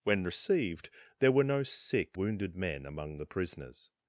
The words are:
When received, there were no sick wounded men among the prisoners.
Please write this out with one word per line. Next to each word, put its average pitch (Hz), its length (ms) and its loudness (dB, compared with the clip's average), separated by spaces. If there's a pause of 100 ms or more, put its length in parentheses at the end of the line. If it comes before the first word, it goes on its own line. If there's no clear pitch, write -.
When 101 200 4
received, 90 640 -2 (300)
there 131 120 6
were 135 120 6
no 139 200 0
sick - 540 -2
wounded 98 440 -2
men 80 300 -2
among 76 320 -8
the 76 80 -6
prisoners. 78 680 -6 (160)